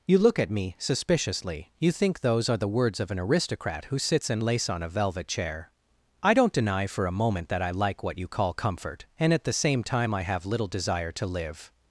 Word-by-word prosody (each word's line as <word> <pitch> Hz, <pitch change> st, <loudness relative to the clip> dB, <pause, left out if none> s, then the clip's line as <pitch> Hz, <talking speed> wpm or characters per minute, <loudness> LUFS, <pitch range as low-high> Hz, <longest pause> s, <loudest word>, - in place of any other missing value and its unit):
You 185 Hz, +1 st, +7 dB
look 225 Hz, +3 st, +6 dB
at -, -, +1 dB
me 95 Hz, -4 st, -3 dB
suspiciously; 95 Hz, -, -1 dB
you 170 Hz, +2 st, +4 dB
think 185 Hz, 0 st, 0 dB
those 115 Hz, -2 st, +2 dB
are 120 Hz, -, +3 dB
the 105 Hz, -, -2 dB
words 115 Hz, -2 st, +1 dB
of -, -, -4 dB
an 95 Hz, -, -3 dB
aristocrat 155 Hz, -, -1 dB
who 135 Hz, 0 st, -3 dB
sits 155 Hz, 0 st, +2 dB
in 115 Hz, -3 st, 0 dB
lace 115 Hz, +1 st, +1 dB
on 85 Hz, -1 st, -3 dB
a 85 Hz, -, -6 dB
velvet 100 Hz, +1 st, -2 dB
chair. -, -, -4 dB, 0.5 s
I 205 Hz, +3 st, +8 dB
don't 245 Hz, -4 st, +5 dB
deny 100 Hz, -7 st, +1 dB
for 100 Hz, 0 st, -2 dB
a 90 Hz, -, -2 dB
moment 95 Hz, -3 st, -1 dB
that 90 Hz, -, -1 dB
I 90 Hz, -1 st, -1 dB
like 100 Hz, +1 st, -2 dB
what -, -, -4 dB
you 90 Hz, 0 st, -7 dB
call -, -, -1 dB
comfort, -, -, -5 dB
and 160 Hz, 0 st, +4 dB
at 160 Hz, -, +1 dB
the 125 Hz, -, -1 dB
same 135 Hz, -3 st, +2 dB
time 120 Hz, -3 st, 0 dB
I 95 Hz, -, -1 dB
have 95 Hz, 0 st, -3 dB
little 115 Hz, +1 st, -1 dB
desire 85 Hz, -3 st, -2 dB
to 100 Hz, -, -4 dB
live. 85 Hz, -5 st, -7 dB
105 Hz, 230 wpm, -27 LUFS, 95-135 Hz, 0.5 s, I